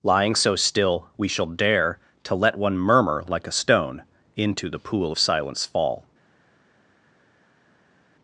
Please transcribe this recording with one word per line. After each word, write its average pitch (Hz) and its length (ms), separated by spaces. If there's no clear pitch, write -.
Lying 101 320
so 104 200
still, 90 520
we 104 100
shall 95 180
dare 85 540
To - 100
let 101 220
one 98 200
murmur 92 500
like 85 200
a - 40
stone 80 520
Into 101 340
the 76 100
pool 92 320
of 78 100
silence 71 460
fall. 73 440